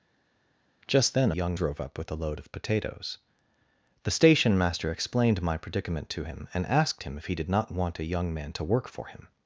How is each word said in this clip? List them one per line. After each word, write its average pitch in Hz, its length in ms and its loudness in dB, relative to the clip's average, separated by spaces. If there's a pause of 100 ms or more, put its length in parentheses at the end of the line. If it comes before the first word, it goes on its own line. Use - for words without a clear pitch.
(880)
Just 135 260 2
then 127 180 4
a 78 40 0
young 87 280 0
drove 80 280 -2
up 69 160 -6
with 82 140 -6
a 82 40 -2
load 78 240 -2
of - 120 -16
potatoes. - 680 -4 (840)
The - 80 0
station 143 460 6
master 87 340 2
explained 113 520 2
my 82 140 0
predicament 82 540 -4
to 82 120 -6
him 71 320 -10
and 90 120 0
asked 147 360 0
him 69 140 -8
if 76 100 -10
he 92 80 -2
did 80 140 -4
not 98 220 0
want 90 280 -2
a 80 60 -4
young 87 280 -2
man 73 200 -6
to - 100 -6
work 101 240 0
for - 200 -10
him. - 200 -18 (180)